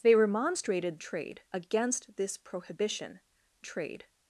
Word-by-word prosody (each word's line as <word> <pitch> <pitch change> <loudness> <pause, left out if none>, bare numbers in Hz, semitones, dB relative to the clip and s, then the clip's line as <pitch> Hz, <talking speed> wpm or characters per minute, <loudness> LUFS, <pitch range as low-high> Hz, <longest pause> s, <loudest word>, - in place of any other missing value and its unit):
They 230 -1 +11
remonstrated, 210 - +3
trade, 160 - -7
against 225 +6 +1
this 195 0 -1
prohibition 185 +3 -4 0.4
trade. - - -7
210 Hz, 100 wpm, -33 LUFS, 180-230 Hz, 0.4 s, They